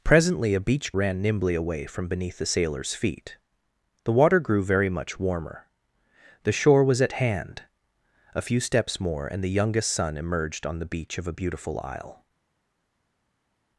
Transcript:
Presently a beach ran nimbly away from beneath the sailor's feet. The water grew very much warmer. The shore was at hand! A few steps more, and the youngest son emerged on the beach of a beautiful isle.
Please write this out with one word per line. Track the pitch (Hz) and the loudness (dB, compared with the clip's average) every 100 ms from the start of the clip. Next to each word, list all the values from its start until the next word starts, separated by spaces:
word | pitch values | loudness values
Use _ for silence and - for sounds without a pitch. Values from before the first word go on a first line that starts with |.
Presently | - 156 170 170 110 | 6 6 6 0 0
a | 95 | 0
beach | 95 143 - | 2 -2 0
ran | 95 98 92 | 0 0 0
nimbly | 104 107 92 | 0 2 2
away | 82 82 80 71 | 0 -2 -4 -6
from | - 87 | -6 -4
beneath | 90 90 - | -4 -4 -6
the | 80 | -2
sailor's | 95 82 69 - | 0 0 -2 -6
feet. | - 104 67 - - _ _ _ _ _ _ | -4 -4 -4 -14 -20 _ _ _ _ _ _
The | - | 0
water | 117 160 185 | 4 6 4
grew | 135 104 | 2 0
very | 95 95 98 | 4 2 2
much | 87 - - | -2 -6 -4
warmer. | 92 87 76 - _ _ _ _ _ _ - _ | -2 -2 -6 -12 _ _ _ _ _ _ -20 _
The | - | -4
shore | - 151 139 | 4 6 8
was | 135 123 | 6 4
at | 127 | 2
hand! | - 127 95 - - - _ _ _ _ _ _ | 0 -2 -2 -8 -14 -20 _ _ _ _ _ _
A | - | -6
few | - 120 | -2 -2
steps | - 127 - - | 2 0 0 -4
more, | 92 73 69 | -4 -2 -4
and | 98 | -4
the | 92 | -2
youngest | 95 107 110 - | 0 2 0 -2
son | - 82 76 | -2 -2 -2
emerged | 82 87 80 - 71 | -2 -2 -2 -4 -6
on | 82 | -6
the | 82 | -6
beach | 85 78 - | -6 -6 -8
of | 87 | -8
a | |
beautiful | 78 90 78 - 76 | -4 -6 -4 -6 -6
isle. | 67 64 - - _ _ _ _ _ _ _ _ _ _ _ _ _ _ _ | -8 -10 -12 -18 _ _ _ _ _ _ _ _ _ _ _ _ _ _ _